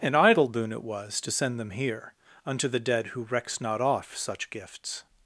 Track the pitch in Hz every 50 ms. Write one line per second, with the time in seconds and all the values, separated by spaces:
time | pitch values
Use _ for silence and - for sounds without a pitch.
0 | - 143 139 151 175 220 226 175 143 120 110 117 113 110 110 113 - 113 104 101
1 | 104 104 - - - 117 - - 147 127 120 117 113 104 95 127 135 131 110 113
2 | - - _ _ _ - - - _ 147 135 131 - 131 120 123 113 127 120 113
3 | 113 - - 127 117 110 123 120 - - - - 123 110 110 107 127 139 135 98
4 | - - - - - - 101 - - _ - 110 95 - - - - - - -
5 | - _ _ _ _